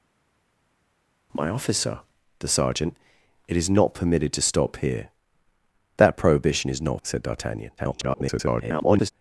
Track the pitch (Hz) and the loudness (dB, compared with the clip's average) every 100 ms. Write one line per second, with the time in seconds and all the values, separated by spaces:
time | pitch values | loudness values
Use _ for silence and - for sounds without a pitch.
0 | _ _ _ _ _ _ _ _ _ _ | _ _ _ _ _ _ _ _ _ _
1 | _ _ _ - 76 120 - 107 - 55 | _ _ _ -4 -2 -2 -2 -2 -4 -6
2 | - _ _ _ - - 65 62 80 - | -16 _ _ _ -2 0 0 0 -4 -6
3 | _ _ _ _ - 87 85 98 92 - | _ _ _ _ -2 -2 4 4 4 2
4 | 87 82 73 - - - 67 - 69 58 | 0 2 0 -2 0 0 -2 -2 -4 -4
5 | - _ _ _ _ _ _ _ _ - | -8 _ _ _ _ _ _ _ _ 4
6 | 104 - 90 73 76 69 67 65 76 60 | 4 6 2 4 2 -2 -4 -4 -4 -4
7 | - 60 60 58 60 53 55 - - - | -6 -6 -6 -6 -6 -8 -12 -6 -6 -4
8 | 65 67 67 - 67 57 55 78 - 104 | -4 -4 -4 -2 -2 -2 -2 -2 2 2
9 | - _ | 2 _